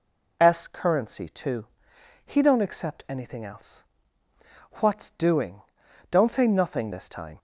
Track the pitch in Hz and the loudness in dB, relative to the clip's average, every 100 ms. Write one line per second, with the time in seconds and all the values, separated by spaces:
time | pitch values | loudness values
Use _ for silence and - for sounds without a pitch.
0 | _ _ _ _ 170 165 - - 175 156 | _ _ _ _ 6 6 -4 -2 0 0
1 | 110 - 85 - 143 120 107 _ _ _ | -4 -10 -10 -8 -6 -6 -8 _ _ _
2 | - _ - 277 285 247 196 - 160 - | -20 _ -4 2 4 2 0 -4 -6 -10
3 | - 135 120 123 107 104 - - _ _ | -10 -10 -8 -10 -12 -12 -14 -16 _ _
4 | _ _ _ _ _ - - - 214 - | _ _ _ _ _ -20 -20 -2 0 0
5 | - - 170 160 98 98 _ _ _ - | -8 0 0 2 -2 -10 _ _ _ -20
6 | _ 175 233 - 240 196 180 139 110 98 | _ 2 2 2 2 2 0 -2 -4 -6
7 | - - 80 80 | -8 -10 -12 -14